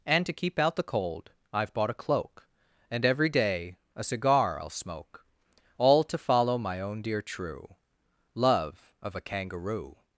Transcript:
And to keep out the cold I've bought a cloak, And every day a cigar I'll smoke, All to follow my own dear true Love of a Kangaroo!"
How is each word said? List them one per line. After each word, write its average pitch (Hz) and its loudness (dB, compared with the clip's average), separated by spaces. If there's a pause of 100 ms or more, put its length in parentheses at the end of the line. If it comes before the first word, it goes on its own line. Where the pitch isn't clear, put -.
And 170 2
to 165 -4
keep - -4
out 160 2
the 180 -2
cold 87 -4 (220)
I've 104 -2
bought 107 0
a 120 -6
cloak, - -2 (420)
And 117 -2
every 139 4
day 95 0 (200)
a 110 -8
cigar 113 2
I'll 78 -10
smoke, - -12 (540)
All 143 6
to 160 -4
follow 123 2
my 92 -4
own 104 -6
dear 107 -2
true - -10 (580)
Love 101 0 (100)
of 101 -10
a 92 -6
Kangaroo!" 92 -6 (220)